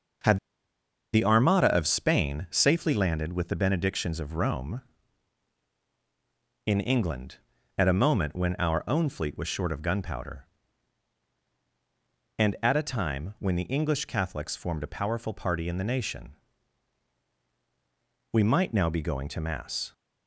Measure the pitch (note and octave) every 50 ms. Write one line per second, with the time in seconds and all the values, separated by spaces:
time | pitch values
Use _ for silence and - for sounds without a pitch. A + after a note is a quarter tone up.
0 | _ _ _ _ - A2+ G2+ F#2+ _ _ _ _ _ _ _ _ _ _ _ _
1 | _ _ - A2 - G#3 - A2+ B2 D#3+ F#3+ F#3+ D#3 G#2+ - F2 D#2 - - -
2 | - D#3+ E3 B2 D#2 C#2+ C#2+ D2+ F#2+ - - - - C#3 B2 A#2 - - C#3 G#2+
3 | G2 F2 D#2+ D2+ D#2 D#2+ F2 F2+ E2+ - - E2 G2 F#2+ G2 F2 F2+ F#2+ - -
4 | - F2 D#2+ D#2+ D2+ C#2+ D#2 D#2+ G2 - - C2 C2 D2 G2+ B2+ _ _ _ _
5 | _ _ _ _ _ _ _ _ _ _ _ _ _ _ _ _ _ _ _ _
6 | _ _ _ _ _ _ _ _ _ _ _ _ _ G#2+ G#2 G2+ - - C3 B2
7 | G2 E2+ C#2+ B1+ C2 - - - _ _ _ _ _ _ _ - F#2 F#2 F2 F#2+
8 | A#2+ D3+ D#3 G2+ D#2 D2+ - F2+ F2+ F2+ F2+ - F2 E2 D#2+ E2+ - - B2+ D#3+
9 | E3+ C#3 - - D#2+ D2+ - - E2 - - - F#2 E2+ D#2 D2 D2+ E2+ F#2 G2+
10 | F2+ - C#2+ A#1+ A#1+ C2 B1+ C2+ - _ _ _ _ _ _ _ _ _ _ _
11 | _ _ _ _ _ _ _ _ _ _ _ _ _ _ _ _ _ _ _ _
12 | _ _ _ _ _ _ _ - A2 G#2+ G2 - - A#2 C3+ D3+ D3+ - - A#2+
13 | F2+ D2+ C#2 C#2 D2+ F#2+ G#2 _ - F#2+ F2+ F2 F2+ - B2+ D3 D#3 C#3+ D3+ -
14 | - - - A2 F#2+ - - D2+ D2+ - - - - F2+ E2 D#2 D2 D2 - -
15 | G2+ G#2 A#2 A2+ - A2 G2+ - - F#2+ F2 E2 E2 E2+ F2 F#2 F#2+ A2 B2+ C3
16 | A2 - - A#1 A#1 B1 - _ _ _ _ _ _ _ _ _ _ _ _ _
17 | _ _ _ _ _ _ _ _ _ _ _ _ _ _ _ _ _ _ _ _
18 | _ _ _ _ _ _ - A2+ G2+ G#2+ C3 E3 F#3+ - - G#2 F2 E2 D#2+ E2+
19 | D2+ E2 D2+ C2+ C#2 D2 - - D#2 D#2+ D#2 A#1+ A1+ - - - - - _ _
20 | _ _ _ _ _